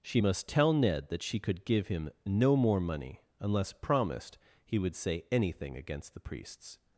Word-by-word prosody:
She 120 - +1
must 95 -4 +1
tell 150 +1 +5
Ned 95 - +2
that 85 - -5
she 110 - -2
could 100 -2 -4
give 110 -5 +1
him 80 -6 -4
no 115 +8 +5
more 110 -7 +4
money 75 -7 -6 0.2
unless 100 -1 -1
promised - - -1 0.3
he 110 - -1
would 90 -4 -2
say 80 +1 -4
anything 85 - -1
against 70 +2 -10
the - - -15
priests. - - -13
95 Hz, 180 wpm, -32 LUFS, 80-110 Hz, 0.3 s, tell